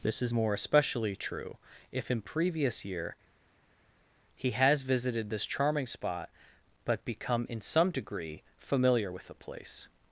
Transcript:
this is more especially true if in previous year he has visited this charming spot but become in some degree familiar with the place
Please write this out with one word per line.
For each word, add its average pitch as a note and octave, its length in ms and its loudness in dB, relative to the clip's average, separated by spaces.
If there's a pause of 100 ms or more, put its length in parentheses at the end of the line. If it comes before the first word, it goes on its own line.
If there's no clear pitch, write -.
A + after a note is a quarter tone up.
this - 180 0
is A#2+ 120 0
more A2+ 220 2
especially A2 600 2
true - 420 -6 (340)
if C3 200 -4
in A#2 100 2
previous D#3+ 640 0
year F2 320 -4 (1200)
he B2+ 140 0
has C3+ 320 4
visited A#2+ 480 0
this G#2+ 160 -2
charming C#3+ 400 0
spot F2 420 -4 (560)
but A2+ 200 0
become A#2 440 -2
in A2+ 120 -4
some F3 300 4
degree E2+ 520 -6 (160)
familiar B2 540 4
with - 160 -10
the - 60 -14
place - 540 -10 (240)